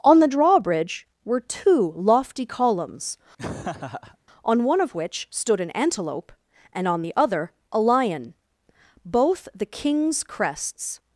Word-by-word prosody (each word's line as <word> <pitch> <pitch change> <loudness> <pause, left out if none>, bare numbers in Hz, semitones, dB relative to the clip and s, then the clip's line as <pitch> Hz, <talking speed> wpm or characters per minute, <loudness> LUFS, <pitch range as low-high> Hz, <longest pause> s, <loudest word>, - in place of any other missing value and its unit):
On 300 +4 +10
the 315 - +7
drawbridge 275 - +3 0.2
were 245 +3 -1
two 250 - +2
lofty 235 +7 +2
columns, 230 -8 -2 1.2
on 230 +1 +3
one 305 +9 +3
of 360 - -1
which 170 +1 -6
stood 215 -4 0
an 170 -3 -5
antelope 330 +5 -3 0.4
and 185 -1 -4
on 170 -1 0
the 165 0 -7
other 175 - +1 0.2
a 220 - +1
lion 220 - +1 0.7
both 265 - +1
the 210 +1 -6
King's 300 +4 -1
crests. - - -5
240 Hz, 130 wpm, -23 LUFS, 175-295 Hz, 1.2 s, On